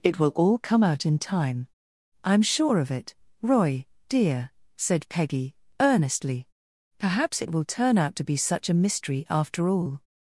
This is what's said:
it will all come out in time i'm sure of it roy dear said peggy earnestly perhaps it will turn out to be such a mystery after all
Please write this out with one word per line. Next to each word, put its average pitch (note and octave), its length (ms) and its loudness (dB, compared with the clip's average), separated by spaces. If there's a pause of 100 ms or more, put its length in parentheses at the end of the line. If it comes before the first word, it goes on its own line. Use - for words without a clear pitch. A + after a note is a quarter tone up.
it F3 160 2
will D3+ 100 4
all F#3 280 2
come A3+ 260 2
out D#3+ 220 0
in D3+ 140 2
time C3 480 -2 (560)
i'm G3+ 180 2
sure B3+ 380 0
of C3 100 -2
it B2+ 240 -6 (280)
roy F3+ 440 0 (240)
dear D3 420 0 (240)
said - 340 -2
peggy C#3 460 -2 (240)
earnestly D3 680 0 (500)
perhaps G#3 440 -2
it - 100 -6
will D#3+ 140 -2
turn B3 320 0
out D3+ 180 0
to - 80 -6
be D3 120 -2
such - 340 -2
a F3+ 40 2
mystery E3+ 560 0
after D#3+ 400 -2
all D#3+ 320 -2 (240)